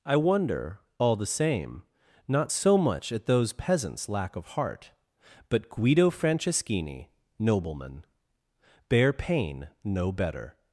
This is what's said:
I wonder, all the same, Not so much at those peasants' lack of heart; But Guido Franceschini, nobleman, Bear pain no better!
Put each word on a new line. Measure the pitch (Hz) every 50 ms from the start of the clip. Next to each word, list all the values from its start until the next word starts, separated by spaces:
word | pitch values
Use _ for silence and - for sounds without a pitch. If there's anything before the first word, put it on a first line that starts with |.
| _
I | 151 139
wonder, | 147 156 175 196 202 185 120 87 64 62 76 101 - _ _ _
all | _ 120 120 113
the | 101 104
same, | - - - 156 160 143 98 71 58 60 - - _ _ _ _ _ _ _ _
Not | - 131 143 156 -
so | - - - 190 202 196
much | 175 127 87 71 - -
at | 113 110 -
those | - 123 123 120 107
peasants' | - - - - 185 156 113 78 58 - - -
lack | 101 101 95 90 -
of | 90 85
heart; | - - 156 135 85 55 - - - _ _ _ _ _ _ _ - - - _ _
But | 117 113 - _
Guido | - - 110 123 151 170 180 180
Franceschini, | 165 - - 156 160 160 - 175 165 - - - 110 92 80 73 69 64 - _ _ _ _ _ _ -
nobleman, | 107 113 107 98 85 85 76 71 65 67 67 71 - _ _ _ _ _ _ _ _ _ _ _ _ _ _ _ _
Bear | _ 123 117 123 139 143
pain | - - - 175 156 101 76 69 67 71 78 _ _ _
no | 104 98 92 90 95 92
better! | 92 95 80 71 64 57 71 _ _ _ _